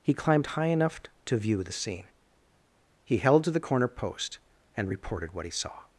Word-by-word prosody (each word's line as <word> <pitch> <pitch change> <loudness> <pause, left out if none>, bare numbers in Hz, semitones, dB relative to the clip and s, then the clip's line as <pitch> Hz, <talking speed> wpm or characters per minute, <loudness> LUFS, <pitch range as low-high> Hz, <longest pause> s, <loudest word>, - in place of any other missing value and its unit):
He 145 - +3
climbed 150 0 +3
high 160 +2 0
enough 160 -1 +2 0.3
to 125 - +1
view 105 -3 0
the - - -13
scene. - - -5 1.0
He - - +1
held 145 +4 +7
to 170 - +1
the 165 - +1
corner 130 -5 +2
post 125 - -6 0.4
and 95 - -2
reported 95 -2 -6
what 85 -1 -7
he 85 - -10
saw. - - -4
130 Hz, 190 wpm, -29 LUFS, 95-155 Hz, 1.0 s, held